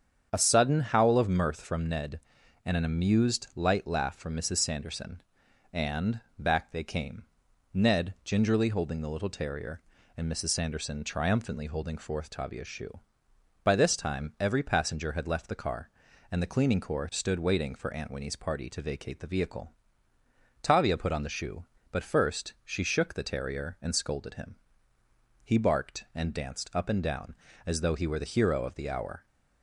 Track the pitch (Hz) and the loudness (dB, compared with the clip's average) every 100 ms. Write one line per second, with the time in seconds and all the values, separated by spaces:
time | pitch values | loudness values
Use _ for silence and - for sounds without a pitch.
0 | _ _ _ 107 - 113 127 151 127 110 | _ _ _ 2 6 6 6 4 4 6
1 | 117 120 104 90 82 73 - 82 82 80 | 8 6 4 4 2 -2 -4 -2 0 -2
2 | 73 82 _ _ _ _ - 87 82 82 | -4 -8 _ _ _ _ -2 0 2 2
3 | 92 110 120 117 - - 87 101 - 82 | 4 6 4 0 -6 0 2 2 0 0
4 | 69 - 87 80 - 90 - 76 71 - | -2 -4 -6 -4 -2 -2 -2 -4 -6 -10
5 | - 90 _ _ _ _ _ 87 76 73 | -10 -14 _ _ _ _ _ -4 -2 0
6 | 98 113 _ - 80 78 - 82 76 90 | 0 -2 _ -4 2 2 2 -6 -4 -4
7 | 69 - - _ _ _ _ 92 113 95 | -4 -10 -18 _ _ _ _ 2 4 4
8 | 87 - - 101 107 110 113 104 82 80 | 0 -8 -2 2 4 4 4 2 -2 -2
9 | 76 78 101 - 73 71 60 82 _ _ | -4 -4 -4 -4 -4 -4 -8 -10 _ _
10 | _ - 82 78 82 - 82 76 - 73 | _ -6 -4 -2 -2 0 -2 -4 -6 -6
11 | 73 73 82 113 - 71 73 78 78 78 | -6 0 2 2 0 -6 -4 -4 -4 -8
12 | - 76 73 - 67 58 67 - - - | -4 -6 -6 -8 -8 -8 -12 -10 -12 -12
13 | _ _ _ _ _ _ - 98 165 - | _ _ _ _ _ _ 4 6 4 4
14 | 80 69 76 _ 101 131 139 82 78 80 | -2 -2 -6 _ 0 0 2 2 2 -4
15 | 80 78 78 82 - - 76 58 - _ | -4 -4 -2 -4 -4 -6 -4 -6 -10 _
16 | _ - - 87 87 - 139 95 - 73 | _ -20 -4 -2 0 2 4 2 0 -4
17 | 67 - - 92 85 95 71 64 - 78 | -4 -4 -2 0 2 2 0 -6 -8 -6
18 | 73 69 71 - - 73 64 - 73 69 | -8 -8 -8 -6 -4 -4 -6 -6 -6 -6
19 | - 69 78 92 85 - - _ _ _ | -8 -10 -4 -2 -2 -4 -12 _ _ _
20 | _ _ _ _ _ _ - 160 127 82 | _ _ _ _ _ _ 4 4 6 2
21 | 85 78 73 - 65 53 - _ _ 92 | 0 -2 -4 -6 -8 -10 -16 _ _ -6
22 | - 156 78 - - - - - 90 - | 0 2 2 0 -10 -16 -10 -4 0 0
23 | 165 - 71 65 67 69 73 90 80 - | -2 -4 -4 -4 -4 -4 -6 -6 -4 -2
24 | - 71 - - - 92 _ _ _ _ | -2 -6 -6 -12 -12 -16 _ _ _ _
25 | _ _ _ _ - 113 104 73 - - | _ _ _ _ 2 4 4 2 0 -14
26 | - - 82 76 65 - - 90 87 104 | -10 -4 -2 -2 -6 -8 -4 -2 0 0
27 | 80 69 - - - - - 80 82 80 | 0 -4 -8 -18 -20 -10 -4 0 0 0
28 | 85 78 85 117 101 73 62 - 71 65 | 0 -2 0 2 4 2 -2 -6 -6 -4
29 | 50 - _ _ _ _ | -6 -10 _ _ _ _